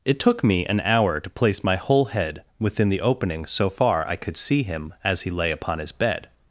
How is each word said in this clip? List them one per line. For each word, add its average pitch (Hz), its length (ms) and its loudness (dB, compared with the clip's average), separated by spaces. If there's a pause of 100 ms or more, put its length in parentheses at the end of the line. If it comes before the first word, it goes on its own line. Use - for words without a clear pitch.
It 139 160 0
took 240 240 2
me 92 220 4
an 104 140 0
hour 98 400 2
to - 100 -10
place - 340 0
my 95 120 2
whole 139 300 2
head 80 380 -6 (160)
within 107 300 2
the 98 120 0
opening 90 440 -2
so - 240 0
far 82 380 0
I 87 80 -4
could - 200 -8
see 143 280 0
him 80 300 -8 (100)
as 95 180 0
he - 80 -6
lay 85 220 -2
upon 80 280 -4
his 78 120 -8
bed. - 360 -2 (240)